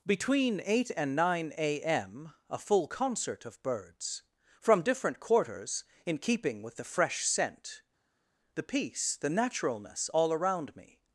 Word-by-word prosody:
Between 235 +1 +2
eight 230 +5 +2
and 140 -2 -1
nine 165 -1 +2
A 150 -2 0
M 155 0 -2 0.2
a - - -5
full 205 -2 +2
concert 255 -4 -3
of - - -14
birds, - - -5 0.4
from 220 -5 +7
different 255 +6 0
quarters, 230 0 +1 0.2
in 165 -4 -2
keeping 215 - -1
with 115 - -12
the - - -9
fresh 465 - +1
scent, 435 -1 0 0.7
the - - -4
peace, 275 0 -1
the 145 - -1
naturalness 170 - -1
all 160 0 +4
around 175 -2 -1
me. - - -22
185 Hz, 145 wpm, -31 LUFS, 155-245 Hz, 0.7 s, from